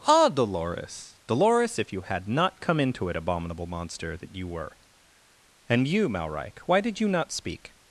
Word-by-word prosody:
Ah, 310 0 +9
Dolores, 95 - -3
Dolores, 235 +3 +4
if - - -3
you 95 - -5
had 95 0 -5
not 165 - +2
come 170 -3 +1
into 130 -9 0
it, 85 - -4
abominable 85 0 -4
monster 85 -1 -7
that 100 +3 -17
you 90 -1 -7
were!...... 85 -2 -9 0.9
And 125 +3 +4
you, 205 +6 +3
Malreich, 75 -6 -6
why 185 +3 +5
did 220 -3 -3
you 220 - +2
not 175 -5 0
speak? - - -7
100 Hz, 175 wpm, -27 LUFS, -, 0.9 s, Ah